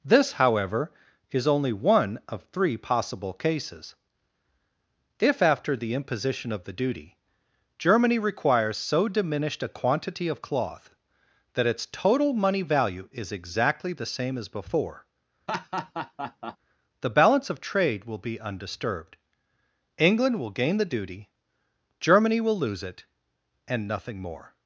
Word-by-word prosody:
This, 270 +5 +6
however, 110 -8 +2 0.4
is 130 +2 -1
only 145 -4 +3
one 100 - +3
of - - -9
three - - -1
possible 95 -1 -3
cases. 155 - -4 1.2
If, - - +3
after 140 -3 +3
the 115 0 -4
imposition 130 -2 -3
of 105 -4 -5
the 100 - -11
duty, 125 -8 -5 0.6
Germany 235 +7 +5
requires 120 - +2
so 175 +8 +1
diminished 150 -8 -2
a - - -2
quantity 165 +7 -2
of 155 - -4
cloth, - - -5 0.6
that 125 - +1
its 120 - -1
total 275 +10 +2
money 195 -4 +1
value 125 - 0
is 110 -6 -9
exactly 110 - -1
the 170 - -7
same 130 0 -4
as 110 - -8
before, - - -4 1.9
the - - -2
balance 260 - +6
of - - -5
trade 145 - 0
will 110 -3 -9
be 115 +3 -7
undisturbed; 105 -4 -7 0.8
England 225 +7 +5
will 110 - -6
gain 125 - 0
the 215 - +2
duty, 100 - -7 0.7
Germany 220 +7 +6
will 220 -2 +1
lose 105 - -3
it, 90 -2 -11 0.6
and 120 -5 -2
nothing 105 0 -6
more. 85 -3 -12
130 Hz, 130 wpm, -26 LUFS, -, 1.9 s, This